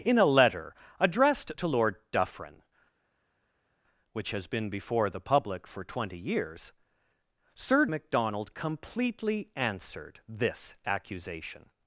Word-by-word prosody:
In 245 Hz, +3 st, +5 dB
a 205 Hz, -, +9 dB
letter 130 Hz, -4 st, +6 dB, 0.3 s
addressed 245 Hz, +10 st, +4 dB
to 175 Hz, -, -2 dB
Lord 115 Hz, -, +2 dB, 0.2 s
Dufferin, -, -, -2 dB, 1.5 s
which -, -, -5 dB
has 100 Hz, -3 st, -4 dB
been 110 Hz, 0 st, -3 dB
before 105 Hz, +1 st, 0 dB
the 95 Hz, -, -9 dB
public 100 Hz, -5 st, +1 dB
for 95 Hz, -, -11 dB
twenty 95 Hz, -3 st, -6 dB
years, -, -, -4 dB, 0.8 s
Sir 280 Hz, +4 st, +4 dB
Macdonald 115 Hz, -9 st, -2 dB
completely 215 Hz, +6 st, -3 dB
answered 115 Hz, -8 st, -5 dB
this 110 Hz, -1 st, -3 dB
accusation. 95 Hz, -5 st, -6 dB
120 Hz, 110 wpm, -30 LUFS, -, 1.5 s, a